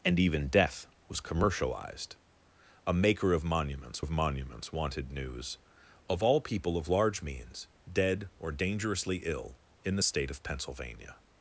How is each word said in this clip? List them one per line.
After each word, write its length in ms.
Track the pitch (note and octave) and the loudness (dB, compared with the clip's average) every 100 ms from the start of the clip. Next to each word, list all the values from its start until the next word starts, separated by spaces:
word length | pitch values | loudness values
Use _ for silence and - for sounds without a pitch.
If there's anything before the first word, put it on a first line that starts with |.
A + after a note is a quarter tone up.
And 160 | F#2 F2 | 4 4
even 280 | F2+ D#2 C#2+ | 4 4 4
death 400 | G2 F2+ - - _ _ | 6 4 0 -16 _ _
was 120 | - | -8
commercialized. 960 | - E2 G2 - C2 G#1+ - - - - _ _ _ _ - - - | -2 2 2 2 -2 -2 -8 -12 -14 -14 _ _ _ _ -20 -6 0
A 60 | |
maker 400 | F2 G#2 G#2 G2 | 4 4 6 4
of 100 | F2 | 4
monuments 600 | E2 E2 D2 C2+ B1+ - | 2 0 0 -6 -8 -8
of 100 | D2+ | -2
monuments 640 | D#2+ D#2 C#2 C2 A#1 - | 2 2 0 -6 -10 -8
wanted 400 | D#2+ D2+ C2+ C2 | -4 -2 -4 -6
news 460 | C#2 C2 B1 - - _ - - - - | -6 -6 -8 -10 -12 _ -20 -20 -20 -4
"of 140 | F2 | 2
all 200 | A2+ D3 | 4 4
people 360 | - G#2 F2+ E2+ | 2 -2 0 -2
of 100 | D#2 | 2
large 340 | F#2 A2 F#2+ | 4 4 0
means, 460 | D2+ B1+ A#1+ - - _ - | -8 -8 -12 -16 -18 _ -4
dead 380 | F2+ F#2+ F#2+ G2+ - | 0 2 0 -4 -8
or 140 | E2 | -8
dangerously 680 | D2 F#2 G#2 G#2+ F#2 F#2+ F#2 | -2 -2 -2 -2 -2 -2 -2
ill, 340 | E2 C#2 A1+ - _ _ | -2 -4 -6 -16 _ _
in 120 | G2 G2 | -2 0
the 80 | |
State 300 | F#2 D#2 C2+ | 0 0 -2
of 120 | - | -6
Pennsylvania." 720 | - C2 - C2+ A#1+ G#1+ G1+ - _ _ | -8 -6 -8 -8 -12 -12 -18 -20 _ _